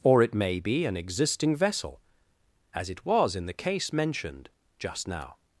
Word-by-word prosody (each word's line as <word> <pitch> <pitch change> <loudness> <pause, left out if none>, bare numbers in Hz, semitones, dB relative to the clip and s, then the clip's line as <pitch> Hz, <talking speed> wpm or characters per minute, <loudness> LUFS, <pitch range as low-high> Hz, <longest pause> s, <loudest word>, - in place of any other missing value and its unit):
Or 130 -3 +9
it 115 - +4
may 95 -4 0
be 125 - 0
an 95 - -2
existing 150 - +1
vessel, 195 +6 0 0.7
as 90 - -5
it 95 - -11
was - - +4
in 90 -2 -5
the 90 - -7
case 185 - -2
mentioned 135 - -2 0.3
just - - -5
now. - - -8
115 Hz, 170 wpm, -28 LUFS, -, 0.7 s, Or